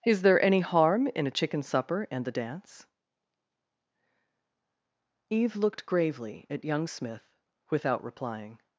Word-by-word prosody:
"Is 220 -4 +4
there 190 -2 +7
any 195 -1 +6
harm 170 - +4
in 155 - -2
a - - -3
chicken 150 +2 -1
supper 140 +9 -2
and 130 -1 -5
the 125 - -4
dance?" 125 - -9 2.4
Eve 220 0 +1
looked 210 0 -1
gravely 155 - -2
at 145 +1 -7
young 155 +1 -1
Smith 120 -8 -10 0.3
without 140 -6 -1
replying. 115 -2 -10
155 Hz, 130 wpm, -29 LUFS, 125-190 Hz, 2.4 s, there